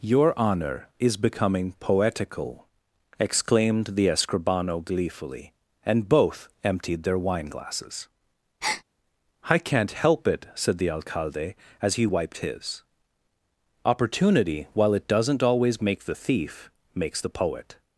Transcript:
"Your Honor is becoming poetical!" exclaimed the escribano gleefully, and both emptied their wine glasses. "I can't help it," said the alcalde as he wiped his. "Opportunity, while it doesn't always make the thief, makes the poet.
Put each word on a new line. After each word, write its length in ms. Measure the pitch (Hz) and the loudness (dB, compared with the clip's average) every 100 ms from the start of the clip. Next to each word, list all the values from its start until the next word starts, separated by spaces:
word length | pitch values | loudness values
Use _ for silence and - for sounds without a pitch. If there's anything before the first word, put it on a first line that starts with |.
"Your 300 | 107 127 160 | 4 4 4
Honor 540 | - 110 92 73 64 - _ | 2 0 0 -2 -6 -12 _
is 180 | 123 | 0
becoming 580 | 101 113 - 101 95 92 | 2 -2 0 0 0 -2
poetical!" 920 | - - 95 107 - 101 - 64 64 _ _ _ _ _ _ | -6 0 4 2 0 -8 -6 -8 -10 _ _ _ _ _ _
exclaimed 720 | 104 - - 113 110 110 107 | -2 -2 4 4 4 0 -2
the 160 | 101 98 | 2 2
escribano 760 | 80 - 95 85 92 90 85 | 2 -2 -2 0 -2 -2 -6
gleefully, 720 | 82 90 87 - 73 64 - _ _ _ | -4 -4 -4 -6 -12 -12 -16 _ _ _
and 240 | - 113 98 | 0 0 4
both 400 | 151 92 - - _ | 4 4 0 -18 _
emptied 400 | 104 92 - 82 | -2 -2 -4 -2
their 160 | 87 92 | 0 0
wine 300 | 92 90 76 | 0 -2 -6
glasses. 580 | 64 - - - - - _ _ _ _ _ - - _ _ _ _ _ _ - | -12 -10 -10 -10 -16 -16 _ _ _ _ _ -6 -6 _ _ _ _ _ _ 0
"I 80 | 170 | 0
can't 320 | - 131 104 | 2 0 0
help 360 | - 156 160 - | 0 2 2 0
it," 200 | 82 - | -2 -6
said 240 | - - 87 | -4 -2 0
the 100 | 87 | -2
alcalde 680 | 78 - 85 80 73 82 - - _ | -2 -6 -6 -6 -6 -8 -10 -20 _
as 140 | 104 107 | -2 0
he 100 | |
wiped 340 | 110 90 82 - | 2 0 -2 -6
his. 460 | 85 - - - _ _ _ _ _ _ _ _ _ _ | -8 -6 -10 -14 _ _ _ _ _ _ _ _ _ _
"Opportunity, 840 | - 120 117 - 196 175 87 76 - | -2 0 0 2 4 4 2 -4 -4
while 200 | 107 107 | 2 4
it 140 | 101 - | 2 2
doesn't 340 | 107 117 139 | 0 2 2
always 400 | 127 123 123 113 | 2 4 2 0
make 220 | 101 98 | -2 -2
the 100 | - | -6
thief, 580 | 78 - 120 76 - - _ _ | -6 -2 -2 -2 -10 -20 _ _
makes 280 | - 80 - | -6 -4 -4
the 100 | - | -8
poet. 460 | - 87 62 - - _ | -2 -2 -4 -12 -20 _